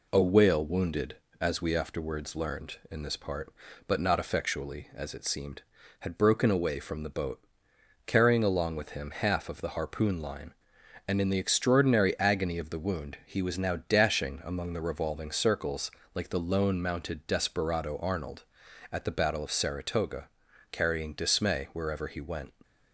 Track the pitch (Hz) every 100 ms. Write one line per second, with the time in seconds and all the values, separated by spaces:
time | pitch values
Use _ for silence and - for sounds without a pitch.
0 | _ 98 92 101 104 78 76 90 90 76
1 | 64 - _ _ 85 85 82 80 76 85
2 | 80 78 76 151 78 67 67 - - 80
3 | 76 - - 71 - _ - - - 98
4 | 92 85 - 85 - - 71 71 - -
5 | 76 - - 73 71 69 _ _ - _
6 | 90 - 107 110 120 95 85 73 - 78
7 | 76 78 69 - _ _ _ _ _ _
8 | - 117 120 117 107 92 82 80 76 71
9 | 73 - 107 92 - 82 87 - 80 -
10 | 107 87 73 69 80 _ _ _ - -
11 | - 98 98 95 - - 123 131 135 117
12 | 95 - 98 101 92 85 78 82 87 87
13 | 73 - - 101 92 87 92 85 - 104
14 | 110 - 69 71 - 90 87 85 82 73
15 | 80 78 76 - 113 104 73 69 - -
16 | _ 92 87 92 85 95 101 92 90 87
17 | - 82 - 92 - - 80 82 76 76
18 | 87 90 71 71 _ _ - - - -
19 | - 80 78 78 76 - 82 71 - 113
20 | 85 65 - _ _ _ _ - 82 82
21 | 78 76 85 - 104 73 69 85 78 76
22 | 76 78 73 80 69 _ _ _ _